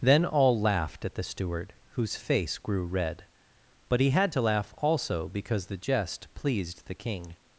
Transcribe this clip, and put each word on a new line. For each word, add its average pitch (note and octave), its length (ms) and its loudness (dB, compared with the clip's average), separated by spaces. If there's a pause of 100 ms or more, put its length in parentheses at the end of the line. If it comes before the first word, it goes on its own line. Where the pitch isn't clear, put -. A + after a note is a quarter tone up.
Then D3 240 6
all C3+ 340 4
laughed G2+ 460 0
at F#2+ 100 -4
the - 80 -2
steward, F2 500 -4 (180)
whose A#2 240 -2
face - 420 -2
grew F#2+ 280 -2
red; F2 400 -2 (640)
but A#2+ 120 2
he C3+ 100 4
had F3 240 2
to C3 100 0
laugh G#2+ 360 0
also, G#2+ 500 -2
because G2 380 -4
the G2+ 120 -6
jest - 560 -4
pleased G2+ 540 -4
the F#2+ 60 -8
king. F2 420 -6 (220)